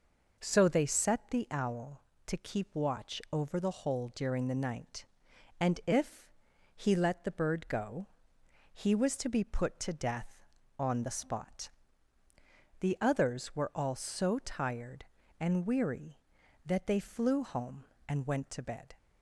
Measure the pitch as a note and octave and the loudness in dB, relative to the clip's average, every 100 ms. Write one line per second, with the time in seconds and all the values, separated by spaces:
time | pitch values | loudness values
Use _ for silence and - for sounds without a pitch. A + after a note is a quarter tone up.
0 | _ _ _ _ - G#3 F#3 E3 D3 - | _ _ _ _ 4 6 8 6 2 2
1 | - A#3 - B3 - D3 B2+ A#2+ C3 C#3+ | 2 0 0 -4 -2 -2 -2 -4 -10 -16
2 | _ _ - F#3 - G3+ F#3+ D3+ D3 - | _ _ -8 -8 -4 -4 -2 0 0 0
3 | - - - D#3 D3 F3+ F#3 - D3+ B2+ | -6 -12 -4 -2 -2 -2 -2 -2 -2 -2
4 | A#2+ - C3 B2+ B2+ C3 C3+ A#2 - - | -2 -4 0 0 0 0 0 -4 -10 -16
5 | - _ _ - - - F3+ F3 - A#3+ | -16 _ _ -20 -20 2 2 2 4 2
6 | D4+ - - - _ _ _ - G#3 F#3 | 2 -10 -20 -20 _ _ _ -2 2 4
7 | F3 F3+ F#3+ - D#3 D#3+ - A#2 G#2+ C3 | 4 0 -6 -2 0 0 -2 -4 -4 -10
8 | G3+ _ _ _ - _ - - G3+ G#3 | -12 _ _ _ -20 _ -20 -2 2 4
9 | C4+ - B3+ A3+ G3+ - F3+ - - D#3+ | 2 0 0 0 0 0 0 -2 -6 -2
10 | B2 A#2+ - - - _ _ - C3 A#2+ | -2 -2 -8 -16 -20 _ _ -4 -2 0
11 | A#2+ - - A2+ - - - _ _ _ | -2 -6 -6 -8 -8 -14 -16 _ _ _
12 | _ _ _ - _ - _ - F#3 - | _ _ _ -20 _ -20 _ -2 -2 2
13 | A#3+ C#4+ C3+ B2 - - D3 - C#3 B2+ | 2 4 2 0 -8 -4 -4 -2 -2 -4
14 | - - F#3 A#3+ - - C3 A#2+ A#2+ C3 | -8 -2 0 0 -4 -4 -4 -4 -10 -16
15 | - _ _ _ E3 F3+ F3+ B3+ F#3+ B2 | -18 _ _ _ 0 2 2 2 2 -2
16 | D#3 - _ _ _ _ D#3 F#3 - G3+ | -8 -18 _ _ _ _ -2 -2 2 0
17 | - - A#3 C#4 B3+ C3 B2 C3+ - _ | 0 0 2 2 0 -4 -6 -12 -18 _
18 | - C#3+ C3 C#3 C#3 - B2+ A2+ - - | -2 -2 0 -2 -2 -8 -8 -10 -12 -20
19 | _ _ | _ _